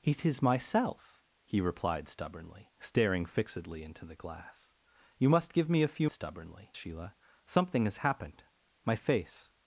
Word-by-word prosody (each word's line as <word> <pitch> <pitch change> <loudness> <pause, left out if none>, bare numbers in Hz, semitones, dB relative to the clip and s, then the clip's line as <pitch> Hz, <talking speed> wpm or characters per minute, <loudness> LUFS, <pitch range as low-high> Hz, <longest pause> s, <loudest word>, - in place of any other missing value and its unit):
'It 145 -1 0
is 150 -5 +1
myself,' 125 -1 +1 0.2
he 105 - 0
replied 90 -1 -2
stubbornly, - - -12
staring 95 -6 +2
fixedly 80 -1 -5
into 80 +2 -15
the 80 -1 -16
glass. - - -14 0.5
You 130 - +6
must 165 +1 +4
give 170 -1 +2
me 165 -2 +5
a - - +5
few 155 +1 0
stubbornly, 90 - -12
Sheila. 85 +2 -11 0.3
Something 180 -11 +2
has 100 - -2
happened. - - -2 0.4
My - - +2
face. - - -2
115 Hz, 150 wpm, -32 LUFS, -, 0.5 s, You